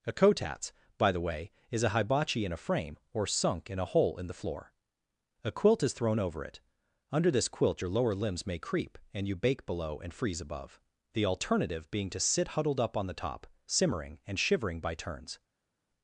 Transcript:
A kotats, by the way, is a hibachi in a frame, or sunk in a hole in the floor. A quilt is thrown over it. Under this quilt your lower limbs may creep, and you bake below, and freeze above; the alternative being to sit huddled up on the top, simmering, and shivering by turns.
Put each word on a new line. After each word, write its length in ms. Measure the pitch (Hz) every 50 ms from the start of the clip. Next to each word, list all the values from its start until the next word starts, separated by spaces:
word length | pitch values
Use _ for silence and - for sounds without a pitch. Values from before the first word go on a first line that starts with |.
| _
A 60 | 117 -
kotats, 580 | - 185 208 208 - - 80 65 - - - _ _ _ _ _
by 140 | _ 110 101
the 100 | 90 87
way, 300 | 85 85 80 78 80 - _ _ _ _
is 140 | 123 110 117
a 60 | 107
hibachi 540 | 101 113 107 104 131 143 151 - - 123 104
in 80 | 90
a 60 | 85
frame, 400 | - - - 190 143 87 73 73 - _ _ -
or 140 | 110 101
sunk 420 | - - - - 165 101 82 - -
in 80 | 98
a 80 | 92 90
hole 320 | - - 170 131 90 -
in 80 | - 92
the 140 | 87 90 -
floor. 340 | - 92 71 - - - _ _ _ _ _ _ _ _ _ _ _ _ _ _ -
A 80 | 113
quilt 320 | - - - 208 226 220 151
is 100 | 123 -
thrown 240 | - 117 110 110
over 260 | 113 98 87 78 78 69
it. 160 | - - - _ _ _ _ _ _ _ _ _ _
Under 180 | - 151 170 185
this 180 | 139 117 -
quilt 360 | - - - 139 104 - -
your 80 | 95 90
lower 260 | 92 113 127 113 98
limbs 300 | 98 113 107 90 85 -
may 120 | 98 87
creep, 400 | 82 - - - 170 - - _ - - _
and 160 | - 101 98
you 80 | 98 98
bake 300 | 87 - 123 139 - -
below, 340 | - 90 85 80 78 78 -
and 140 | - 87 -
freeze 260 | - 135 104 85 78
above; 400 | 85 73 76 69 69 - - _ _ _ _ _ _ _
the 140 | _ 113 104
alternative 680 | 95 92 - - - 226 220 131 80 82 80 80 _
being 180 | - 104 98 92
to 80 | - 95
sit 360 | - - - 175 175 - -
huddled 240 | 156 151 151 139 127
up 160 | 120 110 -
on 120 | 110 98
the 120 | 92 87 -
top, 260 | - 78 60 - - - - _ _
simmering, 560 | - - - 190 170 107 82 71 71 76 - _
and 140 | - 101 92
shivering 400 | - - 202 180 120 92 82 82
by 140 | 80 85 82
turns. 440 | - - 90 78 65 76 - - - _ _ _ _ _ _ _ _ _ _ _ _